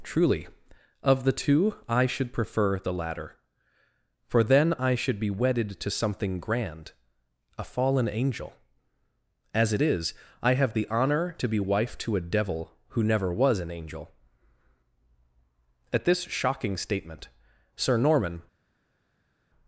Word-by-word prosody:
Truly -, -, +1 dB, 0.6 s
of 135 Hz, -1 st, +4 dB
the 135 Hz, -, +4 dB
two 165 Hz, +11 st, +2 dB
I 125 Hz, +2 st, +4 dB
should 130 Hz, 0 st, -2 dB
prefer 110 Hz, -5 st, 0 dB
the 95 Hz, -1 st, -4 dB
latter, 80 Hz, -2 st, -6 dB, 0.9 s
for 120 Hz, -2 st, +4 dB
then 140 Hz, +8 st, +5 dB
I 130 Hz, -4 st, +1 dB
should 120 Hz, -4 st, -1 dB
be 105 Hz, -1 st, -1 dB
wedded 115 Hz, -3 st, -1 dB
to -, -, -3 dB
something 100 Hz, -2 st, -1 dB
grand 95 Hz, -6 st, -4 dB, 0.7 s
a -, -, -5 dB
fallen 130 Hz, -1 st, +1 dB
angel; 120 Hz, +3 st, -3 dB, 1.0 s
as 110 Hz, 0 st, +3 dB
it 105 Hz, -, 0 dB
is, 90 Hz, -, +1 dB, 0.3 s
I 125 Hz, +1 st, +4 dB
have 130 Hz, -4 st, +1 dB
the 110 Hz, -1 st, -1 dB
honor 145 Hz, +10 st, +1 dB
to 130 Hz, -, -2 dB
be 110 Hz, -2 st, 0 dB
wife 100 Hz, +4 st, 0 dB
to 110 Hz, -, -2 dB
a 95 Hz, -, 0 dB
devil 85 Hz, -2 st, -3 dB
who 115 Hz, -, -1 dB
never 105 Hz, -4 st, +1 dB
was 125 Hz, +2 st, +3 dB
an 85 Hz, -1 st, -6 dB
angel?" 85 Hz, -3 st, -10 dB, 1.8 s
At -, -, 0 dB
this 180 Hz, 0 st, +4 dB
shocking 130 Hz, -, -2 dB
statement 80 Hz, -6 st, -5 dB, 0.5 s
Sir 130 Hz, -, +3 dB
Norman 120 Hz, -, +2 dB
115 Hz, 135 wpm, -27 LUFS, 100-130 Hz, 1.8 s, then